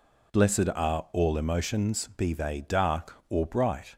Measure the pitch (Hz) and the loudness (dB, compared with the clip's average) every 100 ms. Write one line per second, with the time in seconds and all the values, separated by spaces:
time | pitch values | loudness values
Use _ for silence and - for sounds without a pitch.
0 | _ _ _ 104 101 101 90 - 80 80 | _ _ _ 4 4 4 0 0 0 -2
1 | - 87 82 78 80 87 - 107 104 107 | -2 2 2 2 0 -2 -2 -2 -2 -4
2 | - - 90 80 76 73 71 92 92 80 | -8 -4 -2 -2 -4 -6 -2 0 2 -2
3 | - - _ 85 82 120 123 69 - | -6 -20 _ -2 -2 0 -2 -2 -10